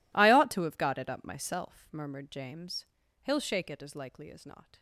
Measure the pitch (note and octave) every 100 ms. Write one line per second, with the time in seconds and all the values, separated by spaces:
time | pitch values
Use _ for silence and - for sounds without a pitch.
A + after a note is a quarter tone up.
0 | _ - G#3 B3+ C#4 - E3 - D3 C3
1 | C3 B2+ - C#3 - F3+ - - - D#3
2 | D3 C#3 C#3 C#3 C3 D#3 F3+ - - _
3 | _ _ - C#4+ - G3 E3 D3 C#3+ C#3+
4 | C3 - D3+ - C#3+ - _ -